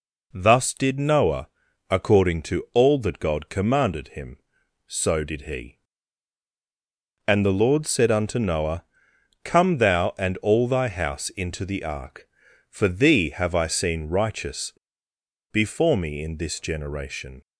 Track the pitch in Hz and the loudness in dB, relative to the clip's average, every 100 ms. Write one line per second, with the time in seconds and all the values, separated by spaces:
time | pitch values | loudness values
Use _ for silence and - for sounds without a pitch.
0 | _ _ _ 95 98 123 - - 135 135 | _ _ _ 2 6 6 4 -2 -2 0
1 | 143 151 95 67 - _ _ _ _ 95 | 2 4 2 0 -8 _ _ _ _ -2
2 | - 104 90 85 - 85 - 120 131 147 | 6 6 6 0 -2 -6 0 4 4 4
3 | 101 - 80 76 - 101 101 139 123 76 | -2 -4 -4 -4 -4 -4 0 2 0 -4
4 | - - 65 64 _ _ _ _ _ - | -10 -14 -14 -16 _ _ _ _ _ -4
5 | 101 80 76 76 - 67 58 _ _ _ | 0 0 -2 -8 -8 -10 -12 _ _ _
6 | _ _ _ _ _ _ _ _ _ _ | _ _ _ _ _ _ _ _ _ _
7 | _ _ - 101 98 95 117 151 151 - | _ _ 0 2 2 2 2 2 0 0
8 | 113 107 107 123 104 80 78 82 _ _ | 2 2 0 -2 -2 -2 -2 -6 _ _
9 | _ _ _ _ - 170 185 156 107 87 | _ _ _ _ 0 2 4 4 4 4
10 | 92 - 95 92 104 110 123 131 127 92 | 0 -2 -4 -2 2 2 2 0 -2 -2
11 | 78 69 - - 90 - 92 98 80 73 | -4 -4 -10 -6 -6 -6 -6 -4 -6 -8
12 | 65 - _ _ _ _ _ - 101 90 | -10 -18 _ _ _ _ _ -2 -2 4
13 | 143 135 76 - 87 85 82 - 90 82 | 4 4 0 -2 -2 0 -2 -2 -2 -4
14 | 78 90 110 - 71 - - _ _ _ | -2 -2 -2 -4 -10 -10 -12 _ _ _
15 | _ _ _ _ _ 110 107 - 165 120 | _ _ _ _ _ -2 -2 0 2 2
16 | 80 73 78 78 82 - - 78 73 71 | -2 -6 -8 -6 -8 -6 -6 -6 -6 -8
17 | 67 - 65 65 _ | -10 -12 -14 -18 _